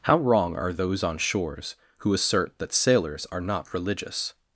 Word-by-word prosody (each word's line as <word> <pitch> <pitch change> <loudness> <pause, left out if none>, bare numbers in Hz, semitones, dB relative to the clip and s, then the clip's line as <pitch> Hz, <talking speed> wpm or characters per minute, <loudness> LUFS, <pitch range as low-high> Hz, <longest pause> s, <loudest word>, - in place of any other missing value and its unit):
How 155 - +6
wrong 115 - +3
are 90 0 -3
those 95 +2 -2
on 80 - -1
shores - - -2 0.2
who 105 - +1
assert 95 - +2
that - - -8
sailors 80 -12 +3
are 90 - -5
not 95 +1 -4
religious! 90 +1 -3
95 Hz, 170 wpm, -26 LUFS, 85-105 Hz, 0.2 s, How